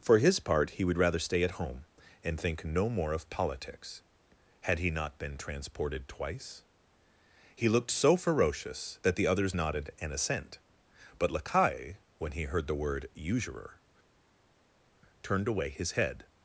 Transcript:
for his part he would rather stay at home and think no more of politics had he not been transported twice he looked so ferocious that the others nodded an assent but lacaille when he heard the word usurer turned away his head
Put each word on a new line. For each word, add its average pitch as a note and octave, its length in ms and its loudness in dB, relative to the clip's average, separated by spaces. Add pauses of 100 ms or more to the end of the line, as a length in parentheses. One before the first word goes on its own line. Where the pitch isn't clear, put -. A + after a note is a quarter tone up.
for A2+ 160 8
his D#3+ 220 6
part D2+ 320 2
he G2 140 -2
would F2 120 2
rather E2+ 220 4
stay F2 240 0
at F2 160 -2
home C2+ 260 -6 (380)
and D#2+ 160 -2
think E2 260 -2
no F2 240 2
more E2 240 0
of D#2 160 -4
politics - 720 -6 (600)
had F2+ 180 0
he F2+ 100 0
not D#2 300 -4
been C#2+ 180 -6
transported C#2 720 -6
twice - 560 -8 (920)
he A#2 140 2
looked A#2+ 220 2
so D#3+ 260 6
ferocious F2+ 840 0
that F#2 120 4
the F#2+ 120 2
others F#2 280 2
nodded D#2 460 -2
an D2+ 140 -6
assent - 460 -4 (580)
but - 140 2
lacaille D#2 680 0 (200)
when D#2 140 -4
he D#2 120 -4
heard D2+ 240 -2
the D2 120 -2
word C#2 340 -4
usurer D#2 680 -6 (1400)
turned G2+ 260 0
away D#2+ 220 0
his - 220 -4
head D2 340 -2 (180)